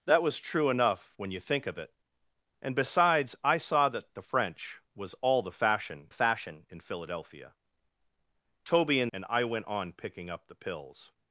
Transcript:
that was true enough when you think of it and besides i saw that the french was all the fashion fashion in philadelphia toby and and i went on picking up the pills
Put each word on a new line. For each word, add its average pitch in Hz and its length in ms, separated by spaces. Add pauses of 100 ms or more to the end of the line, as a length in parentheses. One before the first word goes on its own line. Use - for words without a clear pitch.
that 165 160
was 151 160
true 156 300
enough 120 480
when 101 120
you 95 100
think 143 280
of 85 100
it 80 160 (640)
and 135 160
besides 151 680
i 151 140
saw 147 320
that 117 260
the - 80
french - 600 (140)
was 98 200
all 127 280
the 92 80
fashion 101 600
fashion 110 600
in 85 100
philadelphia 82 760 (1080)
toby 151 360
and 120 140
and 95 140
i 120 160
went 113 220
on 98 260
picking 90 380
up 85 180
the - 60
pills 73 580 (180)